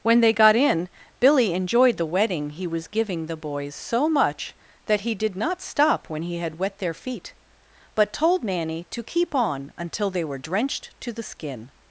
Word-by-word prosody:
When 230 +1 +5
they 225 -1 +6
got 215 0 +7
in 180 - +3 0.3
Billy 255 - +5
enjoyed 235 +8 +4
the 170 - -1
wetting 175 -4 0
he 175 +5 -7
was 165 -1 -4
giving 200 -7 -2
the 165 0 -5
boys 145 -2 -6
so 255 +7 0
much, 310 - +1 0.3
that 210 -2 +3
he 230 +2 -1
did 215 -1 -2
not 355 - -2
stop 300 -2 +1
when 155 0 -4
he 175 0 -4
had 165 -2 -5
wet 195 +2 -3
their 170 -4 -2
feet, 255 +8 -8 0.6
but 210 -1 +3
told 345 +4 +2
Nanny 170 -4 -3
to 235 - -6
keep 340 +4 -1
on 145 - -1
until 175 +4 -3
they 180 -3 -2
were 140 -4 -6
drenched 195 - -3
to 240 - -6
the 230 +1 -7
skin. 135 - -9
195 Hz, 195 wpm, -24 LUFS, 165-235 Hz, 0.6 s, got